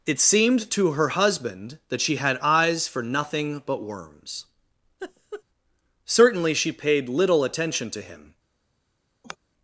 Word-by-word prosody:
It 150 -4 -2
seemed 225 - +4
to 185 -6 +1
her 150 0 0
husband 125 - -2
that 125 - -5
she 155 - 0
had 135 -1 -1
eyes 165 +2 +2
for 130 - -7
nothing 145 +3 -5
but 135 -5 -6
worms. 85 -8 -13 1.6
Certainly 180 -10 +4
she 160 +2 0
paid 145 -4 -1
little 165 +2 +1
attention 155 -4 -4
to 105 - -9
him. 75 -5 -21
150 Hz, 125 wpm, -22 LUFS, 125-165 Hz, 1.6 s, seemed